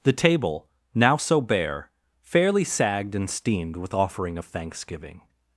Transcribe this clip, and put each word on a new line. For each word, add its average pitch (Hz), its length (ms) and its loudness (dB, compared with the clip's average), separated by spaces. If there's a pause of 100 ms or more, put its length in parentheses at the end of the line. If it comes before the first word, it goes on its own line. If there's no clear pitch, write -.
The 139 100 4
table, 131 540 0 (280)
now 120 220 6
so 151 260 2
bare, 82 500 -2 (300)
fairly 196 420 2
sagged 101 520 -2
and 98 140 -2
steamed 85 460 -2
with 90 180 -8
offering 92 460 -2
of 82 80 -10
Thanksgiving. 80 760 -12 (340)